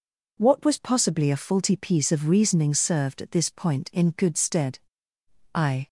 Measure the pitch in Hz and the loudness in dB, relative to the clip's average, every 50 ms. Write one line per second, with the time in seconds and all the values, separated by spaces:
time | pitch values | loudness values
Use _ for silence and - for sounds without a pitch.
0 | _ _ _ _ _ _ _ - 208 254 294 - - 302 285 - - - 254 247 | _ _ _ _ _ _ _ 2 2 2 2 4 2 0 0 0 -2 -2 0 0
1 | - 196 160 - 147 143 143 139 - - 190 196 180 - 185 - - - 185 151 | 0 0 0 0 0 0 0 -2 -2 -2 -2 -2 0 0 -2 -2 0 0 0 0
2 | 139 - 170 147 147 151 175 208 214 - - 165 151 147 147 - - - 175 151 | 2 0 -2 0 2 2 2 4 4 2 2 2 2 2 0 0 0 0 0 0
3 | 139 135 - - - - - 175 156 - _ - - 175 139 135 - - - 180 | -2 -2 -6 -8 -16 -4 -2 -2 -2 -2 _ -4 -2 -2 -2 -2 -4 -4 -2 0
4 | 170 170 160 - 196 175 151 - - - - 170 143 131 131 - _ _ _ _ | 0 0 2 0 -2 -2 0 -2 -4 -2 -2 -2 -2 -2 -6 -10 _ _ _ _
5 | _ _ _ _ _ _ _ - - _ _ - 156 139 131 131 135 _ | _ _ _ _ _ _ _ -20 -20 _ _ -2 0 0 -2 -4 -4 _